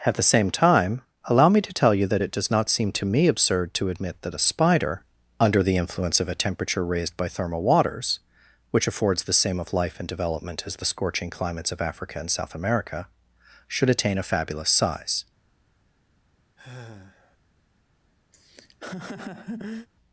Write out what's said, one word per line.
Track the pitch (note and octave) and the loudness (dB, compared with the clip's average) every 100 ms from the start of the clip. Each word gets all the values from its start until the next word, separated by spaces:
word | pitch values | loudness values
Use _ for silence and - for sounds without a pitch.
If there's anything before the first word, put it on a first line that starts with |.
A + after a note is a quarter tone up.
At | - | 0
the | - | 2
same | - A#2+ G2 | 4 4 2
time, | - E3+ C#3+ F2+ B2 _ _ | 4 6 6 4 -4 _ _
allow | - A#2+ D#3+ | 2 6 8
me | G#3+ | 6
to | F#3+ | 2
tell | - B2 | 4 4
you | G2+ G2 | 6 2
that | G2+ | 2
it | F#2+ | 0
does | - - | -2 0
not | A2 G#2+ | 0 2
seem | - G#2+ | 0 -2
to | - | -2
me | G2 A#2 E3+ | 0 4 4
absurd | G#2+ - F#2 F2 | 2 2 0 0
to | - F#2+ | -2 -2
admit | F2+ F#2 - | -2 -6 -6
that | F2+ | -8
a | E2+ | -4
spider, | - - E3 F3 D2 F2 _ _ _ _ | -6 2 4 4 0 -6 _ _ _ _
under | A2 G2+ | 4 6
the | F#2 F#2 | 4 2
influence | F2 - F2+ - | 0 -2 -2 0
of | F2 | -2
a | F2 | -2
temperature | G2+ F#2 F#2+ - | -4 -4 -4 -2
raised | F2 F2 E2+ - | -2 -2 -4 -4
by | F2 | -6
thermal | - F2 E2 | -4 -4 -2
waters, | G2 E3 - - - - _ _ _ _ _ | 2 4 2 -4 -8 -8 _ _ _ _ _
which | A2+ - | 0 0
affords | - G#2+ F2+ | 0 0 0
the | - | 0
same | - G#2 F2+ | 0 0 -2
of | E2+ | -2
life | F#2 F2 - | 0 -2 -4
and | F2 | -10
development | F2 F2 D#2+ E2+ E2 | -4 -4 -4 -6 -10
as | - - | -10 -6
the | |
scorching | - - F#2 - F2 | -8 -4 -4 -4 -8
climates | - F2+ E2+ E2 | -4 -4 -4 -6
of | E2+ | -4
Africa | E2 - - - | -4 -4 -10 -8
and | E2 | -6
South | - - | -6 -6
America, | E2 F#2+ A#2 - - F2 _ _ _ _ - _ | -4 -2 -2 -2 -10 -10 _ _ _ _ -20 _
should | - B2+ | 0 2
attain | B2 G#2 F#2+ | 4 2 -2
a | |
fabulous | - F2+ D#2 D2+ D#2+ | 0 -2 -2 -4 -2
size. | - F#2 - - - - _ _ _ _ _ _ _ _ _ _ _ _ _ B2+ B2+ A2+ G#2 G2 _ _ _ _ _ _ _ _ _ _ _ _ _ _ - _ _ - F#3 - G3+ G#3 F3 - A3+ G3+ A3+ A#3 _ _ | 0 0 -2 -6 -8 -8 _ _ _ _ _ _ _ _ _ _ _ _ _ -20 -18 -16 -18 -20 _ _ _ _ _ _ _ _ _ _ _ _ _ _ -20 _ _ -12 -12 -12 -12 -12 -12 -10 -8 -8 -10 -12 _ _